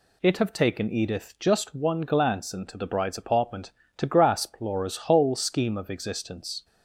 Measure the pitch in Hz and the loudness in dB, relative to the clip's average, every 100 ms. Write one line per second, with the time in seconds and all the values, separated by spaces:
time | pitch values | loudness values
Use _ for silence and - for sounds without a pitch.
0 | _ _ 180 185 214 - 131 - 110 117 | _ _ 0 2 -2 2 2 2 -2 0
1 | 107 104 - _ 180 208 - 135 156 165 | 0 -2 -6 _ 2 2 0 -4 -2 -2
2 | 160 151 143 98 - 95 95 101 92 98 | 0 2 2 0 -6 -10 -10 -8 -4 -2
3 | 95 92 - 117 120 98 92 _ _ - | -2 -6 0 0 2 -6 -14 _ _ -6
4 | 139 170 156 101 - - 107 95 95 - | 0 4 6 4 -4 -8 -4 -2 -4 -6
5 | - 165 139 127 - - 120 101 95 95 | 2 4 4 0 -2 -2 -2 -2 -6 -8
6 | 104 95 - 90 - - _ _ | -6 -8 -10 -12 -10 -12 _ _